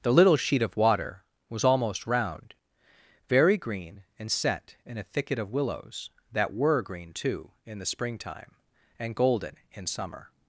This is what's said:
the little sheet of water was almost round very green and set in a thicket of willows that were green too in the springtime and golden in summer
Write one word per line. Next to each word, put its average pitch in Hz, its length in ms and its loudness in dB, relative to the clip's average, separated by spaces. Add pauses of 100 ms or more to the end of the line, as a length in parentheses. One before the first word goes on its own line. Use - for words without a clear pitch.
the 120 80 2
little 170 240 8
sheet 131 280 0
of 107 140 -4
water 107 460 2 (260)
was 110 140 -4
almost 127 440 2
round 113 480 -4 (760)
very 151 260 6
green 98 460 -10 (160)
and 110 140 -6
set - 440 -4 (100)
in 117 120 -10
a 101 60 -8
thicket 139 340 -4
of 104 140 -6
willows 120 580 -6 (220)
that 104 220 -2
were 139 280 2
green 87 300 -12
too 82 400 -6 (140)
in 107 140 -12
the 92 60 -8
springtime 113 680 -8 (460)
and 117 180 -8
golden 120 420 2 (140)
in 92 160 -10
summer 87 420 -8 (180)